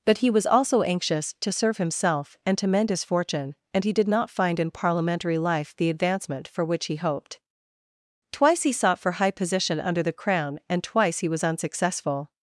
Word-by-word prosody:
But 215 -1 +5
he 255 - +4
was 220 -3 +3
also 250 +1 +5
anxious 165 -4 -1
to 205 - -1
serve 220 +3 +1
himself 165 -4 -1
and 190 +1 +2
to 200 - 0
mend 200 +3 +2
his 185 -5 0
fortune, 155 -5 -2 0.2
and 190 0 +1
he 215 +1 0
did 215 -1 +2
not 215 +3 +1
find 180 -3 0
in 165 -1 -1
Parliamentary 170 -1 0
life 160 -2 -1
the 170 -2 +1
advancement 165 -4 -2
for 175 -3 -3
which 170 0 -2
he 160 - -3
hoped. 165 - -5 0.9
Twice 315 +4 +4
he 295 - +3
sought 200 -7 +3
for 180 - -1
high 195 +1 +2
position 185 -4 -1
under 175 +1 -1
the 165 0 -2
Crown, 155 -6 -2
and 175 +1 -1
twice 210 -6 +2
he 180 - -1
was 160 0 -3
unsuccessful. 160 -3 -2
175 Hz, 195 wpm, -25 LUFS, 165-200 Hz, 0.9 s, But